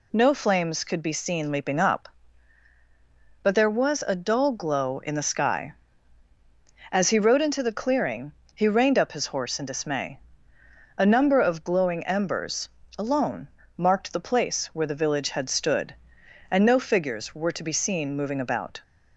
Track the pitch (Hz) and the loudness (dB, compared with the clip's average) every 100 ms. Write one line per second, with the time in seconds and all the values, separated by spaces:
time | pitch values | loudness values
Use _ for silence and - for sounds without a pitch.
0 | _ 214 247 294 214 185 170 160 - 180 | _ 4 4 4 2 2 0 -4 -4 -4
1 | 156 151 - 170 147 143 139 143 180 101 | -4 -6 -4 -4 -2 -4 -2 0 0 0
2 | - _ - _ _ _ _ _ _ _ | -6 _ -20 _ _ _ _ _ _ _
3 | _ _ - - 202 196 214 214 269 294 | _ _ -20 -2 0 4 2 2 0 0
4 | - 185 175 233 285 220 160 143 131 135 | -2 -4 0 2 2 0 -2 0 -2 -4
5 | - 151 143 - 139 87 147 - _ _ | -4 -4 -4 0 0 0 -6 -16 _ _
6 | _ - _ _ _ _ _ _ - 190 | _ -20 _ _ _ _ _ _ -4 0
7 | 185 220 208 269 302 277 233 214 - 262 | 2 4 4 4 2 0 -4 -2 -2 0
8 | 160 113 139 - _ - 214 208 269 233 | 0 -6 -10 -16 _ 0 2 4 4 4
9 | 160 151 - 139 123 - 139 127 151 135 | 2 -2 -6 -4 -4 -6 -6 -8 -4 -4
10 | 92 147 - - - - - - - - | -6 -12 -20 -20 -20 -20 -20 -20 -18 0
11 | 196 233 285 269 175 160 - 180 180 170 | 4 6 6 4 4 0 -2 2 2 0
12 | - 196 185 110 85 - - - - - | -2 -2 -2 -2 -4 -8 -10 -16 -16 -8
13 | 214 294 185 90 - _ - - 180 190 | -2 0 0 -4 -14 _ -20 0 2 2
14 | - 175 - 247 190 - - 160 151 147 | -2 -8 0 0 0 -4 -8 -4 -4 0
15 | 156 147 139 151 131 - - 120 - - | 0 0 -2 -6 -4 -2 0 0 -2 -14
16 | - - - - - 190 214 254 - 202 | -20 -20 -20 -20 -2 4 4 4 2 0
17 | 143 107 - 156 165 - 160 151 - 180 | 0 -8 -10 -4 -4 -4 -6 -4 -4 -4
18 | 143 143 143 139 127 117 85 - _ _ | -4 -4 -4 -4 -2 -2 -4 -12 _ _
19 | _ | _